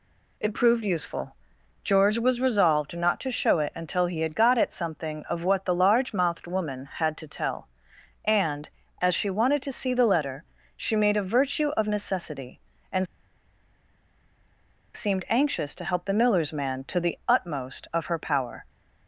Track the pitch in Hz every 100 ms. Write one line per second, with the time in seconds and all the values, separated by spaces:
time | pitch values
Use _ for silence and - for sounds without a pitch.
0 | _ _ _ _ 214 208 240 233 214 165
1 | - 139 139 - _ _ _ _ - 196
2 | 202 214 240 240 254 208 175 151 147 170
3 | 170 - 175 - 240 175 147 160 165 185
4 | 180 165 160 156 233 247 202 - 170 156
5 | 156 151 - 170 175 190 - 180 190 233
6 | 254 190 180 165 175 185 160 131 139 -
7 | 160 156 151 - 147 123 - _ _ -
8 | - _ - 214 165 147 151 _ _ _
9 | 180 - 208 190 254 285 277 - 262 247
10 | 233 175 143 135 - _ _ - - 214
11 | 208 208 190 233 277 - 294 - 214 208
12 | - 185 - 139 127 143 _ _ _ 185
13 | 190 _ _ _ _ _ _ _ _ _
14 | _ _ _ _ _ _ _ _ _ -
15 | 208 190 - 240 285 - 143 - 165 180
16 | - 208 247 190 147 151 135 131 135 180
17 | 170 - - 247 175 143 131 - - 170
18 | - 165 - 143 120 120 - _ _ _